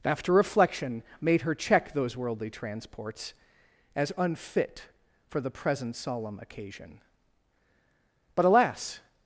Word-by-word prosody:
After 155 +4 0
reflection 180 - +4 0.2
made 165 +1 +3
her 160 - -1
check - - +3
those 125 -5 -2
worldly 115 -3 -5
transports, 110 0 -10 0.6
as 145 0 0
unfit 180 - -2 0.4
for 150 - -3
the 135 0 -5
present 130 -4 -3
solemn 110 -7 -7
occasion. 100 -3 -15 1.3
But 175 - +4
alas! 235 +7 +4
140 Hz, 110 wpm, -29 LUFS, 115-170 Hz, 1.3 s, reflection